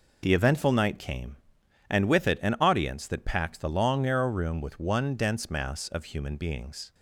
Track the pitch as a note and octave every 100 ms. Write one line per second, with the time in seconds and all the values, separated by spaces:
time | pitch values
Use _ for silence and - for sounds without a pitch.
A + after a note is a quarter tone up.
0 | _ _ F#2 F#2 A#2+ D3+ C#3+ A#2+ G#2 -
1 | - C2 A#1+ C2+ _ _ _ _ _ G2+
2 | G2 F3 A#2+ D#2+ G#2 A2+ E3+ C#3+ C#2 C2+
3 | - E2 - F#2+ E2 - E2 E2+ A#2 C3+
4 | C3 C3 B2+ G2+ E2 E2 C#2+ - E2+ A2
5 | C#3 A#2+ A2 A2+ - D#2 C2+ D#2 - E2
6 | - D#2+ C#2 D2 E2+ C#2 B1+ - - _